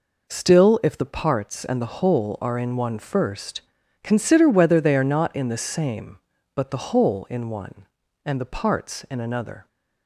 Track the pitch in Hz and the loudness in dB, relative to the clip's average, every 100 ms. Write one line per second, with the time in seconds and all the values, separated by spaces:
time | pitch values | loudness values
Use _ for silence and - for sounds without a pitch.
0 | _ _ _ - - 180 202 226 151 - | _ _ _ -4 6 8 8 4 0 -2
1 | 139 - 165 120 101 - - 127 117 - | -8 -4 -2 -2 -4 -12 -6 -6 -6 -2
2 | 185 151 104 - 120 120 123 123 120 110 | 0 2 0 -6 -6 -4 -4 -4 -4 -6
3 | - 202 120 101 - - _ _ _ _ | -4 -2 -2 -6 -14 -16 _ _ _ _
4 | - 208 - 320 320 190 165 165 147 139 | 0 0 4 6 6 6 6 4 4 2
5 | 135 147 165 - 127 117 - - 147 104 | 2 0 -2 -4 -4 -6 -6 -4 -4 -6
6 | 85 95 _ _ _ - 135 131 - 247 | -12 -18 _ _ _ -6 -6 -8 -2 0
7 | 190 98 - 123 117 107 95 - 98 _ | 2 0 -6 -8 -6 -8 -12 -18 -20 _
8 | _ _ 147 135 127 - 220 131 - - | _ _ -6 -6 -6 -4 -2 -2 -6 -16
9 | - 127 117 120 107 104 _ _ _ _ | -10 -8 -6 -6 -8 -14 _ _ _ _